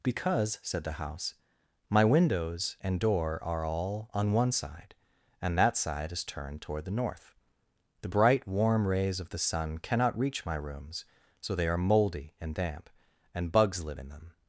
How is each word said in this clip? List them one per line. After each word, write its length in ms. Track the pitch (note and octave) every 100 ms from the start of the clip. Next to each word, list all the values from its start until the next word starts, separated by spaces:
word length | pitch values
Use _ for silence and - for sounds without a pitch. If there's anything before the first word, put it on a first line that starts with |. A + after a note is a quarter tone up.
"Because," 560 | B2+ A#2+ F#3+ D#3+ G#2+ -
said 220 | - F2
the 100 | D#2+
House, 420 | D2+ D2+ D#2 - - _ _ _ _ _
"my 140 | G#2+
windows 760 | A2 C#3+ E3+ F#2 E2 E2+ - -
and 180 | F#2+ F2+
door 440 | A2 F#2+ D#2+ D#2
are 220 | - E2
all 440 | D#2+ D#2+ F#2 G#2 A2
on 200 | G2+ G#2
one 180 | G#2+ B2
side, 440 | B2 D2+ D#2+ - - _ _ _ _
and 160 | F2+ E2+
that 200 | A2 -
side 340 | - D2 D#2
is 120 | F2
turned 380 | - - C#2+ D2
toward 240 | - D2+
the 60 | E2
North. 420 | G#2+ A#2 - - _ _ _ _ _ _ _
The 80 | F#2+
bright 400 | G2+ A2+ C3 -
warm 400 | F#2+ A2 A2 G2
rays 320 | F#2+ F#2+ F2+
of 120 | E2
the 80 | E2+
Sun 400 | - E2 D#2+ D#2+
cannot 380 | - A#2 B2 A2
reach 280 | C3+ -
my 100 | F2+
rooms, 500 | D2+ D2 C#2+ C#2+ E2+ - _ _ _
so 140 | -
they 120 | F2+ E2
are 100 | E2+
mouldy 580 | F2+ G#2+ G2+ E2 D2 _
and 160 | E2
damp, 340 | D#2 F2 D#2 - _ _ _ _
and 180 | F2 F2
bugs 320 | A2 G#2+ F2
live 160 | D#2 C#2+
in 120 | C2+
them." 260 | D2 E2+ _